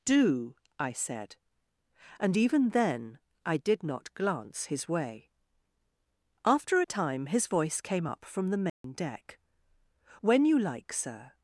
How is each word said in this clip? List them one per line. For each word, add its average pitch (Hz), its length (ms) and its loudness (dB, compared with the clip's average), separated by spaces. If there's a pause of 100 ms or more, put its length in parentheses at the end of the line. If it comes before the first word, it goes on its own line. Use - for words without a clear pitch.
Do," 156 500 2 (240)
I 131 140 -4
said. 113 420 -8 (840)
And 190 160 2
even 247 340 4
then 135 500 -2 (260)
I 165 120 0
did 208 260 0
not 143 300 -6
glance 156 520 -6
his - 240 -6
way. 139 400 -4 (1120)
After 294 380 4
a 359 60 2
time 139 420 -2
his 226 200 0
voice 160 340 -2
came 180 260 -4
up - 200 -8
from 190 240 -4
the 208 80 0
main 175 360 -6
deck. - 460 -10 (800)
"When 247 240 6
you 311 140 6
like, 147 340 -4
sir. 113 400 -10 (100)